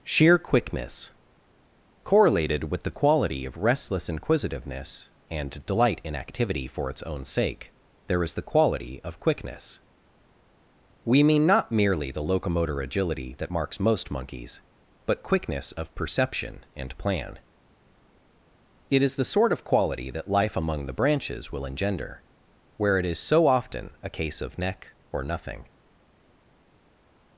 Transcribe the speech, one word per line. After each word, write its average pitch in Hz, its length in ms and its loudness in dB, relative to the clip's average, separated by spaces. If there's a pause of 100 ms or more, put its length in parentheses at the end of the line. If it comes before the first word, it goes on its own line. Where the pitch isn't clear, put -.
Sheer 165 360 6
Quickness - 720 -2 (920)
Correlated 82 680 4
with 87 120 -4
the - 80 -4
quality 123 540 0
of 73 140 -10
restless 104 500 0
inquisitiveness 71 1000 -2 (180)
and 73 380 -6
delight 98 360 2
in 76 120 -6
activity 71 520 -4
for 67 220 -4
its - 140 -6
own 71 200 -6
sake - 500 -2 (340)
there 90 160 2
is 82 100 0
the - 80 -4
quality 82 600 0
of - 160 -10
quickness. - 600 -4 (1300)
We 131 180 6
mean 151 220 6
not - 260 2
merely 98 400 2
the 73 120 -4
locomotor 82 580 0
agility 73 560 -2
that 80 160 -6
marks 82 280 -4
most 107 300 2
monkeys, 65 520 -6 (440)
but - 160 -2
quickness - 520 -2
of - 220 -8
perception - 680 -4 (100)
and 65 220 -8
plan. 65 440 -4 (1500)
It 135 140 4
is 135 140 2
the 131 80 2
sort 220 260 4
of 156 140 -2
quality 71 460 0
that - 180 -6
life 101 260 2
among 80 320 -2
the 67 60 -8
branches 120 580 -2
will 69 140 -6
engender, 71 580 -6 (540)
where 101 220 2
it 90 60 0
is 85 140 0
so 160 280 4
often 120 440 0 (100)
a - 80 -8
case - 320 -4
of 64 160 -8
neck 92 380 -6 (160)
or 69 140 -4
nothing. 69 440 -8 (1700)